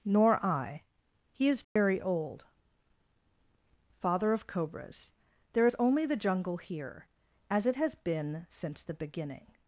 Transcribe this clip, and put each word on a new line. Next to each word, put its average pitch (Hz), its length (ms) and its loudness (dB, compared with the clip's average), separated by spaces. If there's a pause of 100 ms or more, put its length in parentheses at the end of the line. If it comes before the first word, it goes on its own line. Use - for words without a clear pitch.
"Nor 214 400 6
I. 143 380 -2 (480)
He - 180 0
is 277 140 2
very 196 400 2
old. 165 440 -4 (1500)
Father 180 360 2
of 220 140 -2
Cobras, - 640 -6 (420)
there 233 140 4
is 240 140 4
only 269 260 4
the 285 120 0
Jungle 185 400 -2
here, 156 500 -10 (440)
as 208 160 2
it 254 100 0
has 285 180 0
been 160 540 -4
since - 340 -8
the 165 120 -10
beginning." 147 600 -10 (140)